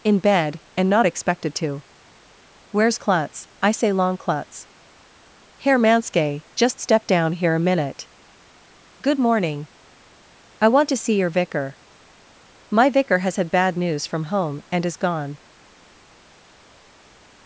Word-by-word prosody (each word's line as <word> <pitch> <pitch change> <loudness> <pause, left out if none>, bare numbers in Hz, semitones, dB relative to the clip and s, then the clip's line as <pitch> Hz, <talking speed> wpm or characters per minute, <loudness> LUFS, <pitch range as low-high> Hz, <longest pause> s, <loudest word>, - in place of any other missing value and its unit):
In 210 -2 +3
bed, 170 -6 +1
and 185 0 +1
not 215 +4 +4
expected 175 -3 -2
to" 145 -3 -4 0.9
"Where's 220 +2 +2
Klutz, 175 -7 -2
I 200 - +5
say 220 -2 0
long 185 -1 0
Klutz? - - -6 0.9
Herr 270 -2 +3
Manske, 175 -10 +2
just 245 +1 +1
step 220 -1 +2
down 165 -4 +2
here 170 -2 0
a - - 0
minute 165 -5 -1 0.9
good 285 +1 +1
morning. 170 - 0 0.9
I 220 - +7
want 285 +5 +4
to 270 - +1
see 220 -2 0
your 185 -3 +1
vicar." 155 -6 -3 0.9
"My 235 +6 +6
vicar 270 -10 +2
has 185 -2 -3
had 180 -4 -2
bad 185 -1 +2
news 165 -4 -2
from 160 -1 -5
home, 155 -5 -3
and 175 -1 -1
is 175 -2 -4
gone." 150 -5 -4
185 Hz, 135 wpm, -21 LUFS, 160-220 Hz, 0.9 s, I